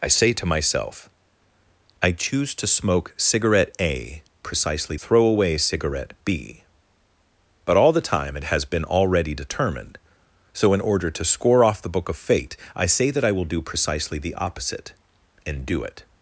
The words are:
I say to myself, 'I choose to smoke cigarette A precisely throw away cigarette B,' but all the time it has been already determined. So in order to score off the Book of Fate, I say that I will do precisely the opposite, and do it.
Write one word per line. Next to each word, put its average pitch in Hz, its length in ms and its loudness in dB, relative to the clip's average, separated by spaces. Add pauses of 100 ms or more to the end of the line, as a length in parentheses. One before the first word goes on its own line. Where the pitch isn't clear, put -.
I - 60 -4
say 113 260 4
to 107 120 -6
myself, 76 640 -2 (920)
'I 90 120 2
choose 139 420 -4
to - 120 -6
smoke 90 500 0
cigarette 107 640 2
A 69 440 -6 (180)
precisely 78 560 -6
throw 113 300 4
away 104 340 4
cigarette 73 560 -4 (100)
B,' 64 400 -4 (1000)
but 90 120 4
all 131 160 8
the 160 80 2
time 71 360 -4
it 73 80 -8
has 73 200 -2
been 80 200 -4
already 87 500 2
determined. 69 640 -6 (540)
So 98 220 4
in 98 60 2
order 90 300 0
to - 140 -6
score 123 400 4
off 107 180 2
the - 60 -8
Book 87 200 -4
of 85 80 -6
Fate, 73 400 -2 (180)
I 92 120 -2
say - 240 0
that 139 140 -2
I 107 80 2
will 92 120 0
do 82 180 -2
precisely - 560 -4
the 78 160 -6
opposite, - 580 -8 (540)
and 69 180 -6
do 65 200 -2
it. - 200 -14 (180)